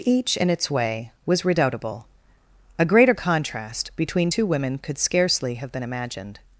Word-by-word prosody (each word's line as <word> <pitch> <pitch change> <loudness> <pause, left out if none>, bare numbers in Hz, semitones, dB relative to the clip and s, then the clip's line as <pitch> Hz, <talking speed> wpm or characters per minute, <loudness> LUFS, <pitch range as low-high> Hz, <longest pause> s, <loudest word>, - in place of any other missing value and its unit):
Each, 250 0 +2
in 180 - +1
its 170 -2 0
way, 115 -3 -2
was 180 +1 +1
redoubtable. 120 -10 -1 0.7
A 165 - +4
greater 235 +7 +7
contrast 130 -9 -3
between 170 +2 0
two 220 +6 +1
women 135 -6 -2
could 140 0 -9
scarcely 160 -8 +2
have 125 +1 -11
been 130 -1 -7
imagined. 120 -5 -8
145 Hz, 155 wpm, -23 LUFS, 120-180 Hz, 0.7 s, greater